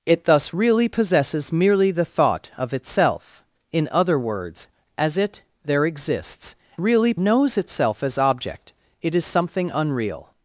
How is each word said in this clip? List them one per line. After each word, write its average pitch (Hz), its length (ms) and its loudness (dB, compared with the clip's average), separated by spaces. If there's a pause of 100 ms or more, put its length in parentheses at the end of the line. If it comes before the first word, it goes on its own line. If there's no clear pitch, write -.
It 165 200 2
thus 151 280 2
really 226 360 2
possesses 160 600 0
merely 190 400 4
the 170 140 -2
thought 123 520 -2
of 127 160 -6
itself; 131 720 -2 (280)
in 160 200 0
other 175 260 2
words, 101 500 -6 (300)
as 151 200 -2
it 202 260 -4 (200)
there 147 220 0
exists 143 720 -6 (240)
really 226 400 2
knows 233 380 2
itself 139 440 -2
as 135 160 -4
object, 135 560 -2 (280)
it 160 120 -4
is 170 120 0
something 180 460 -2
unreal. 123 600 -4 (120)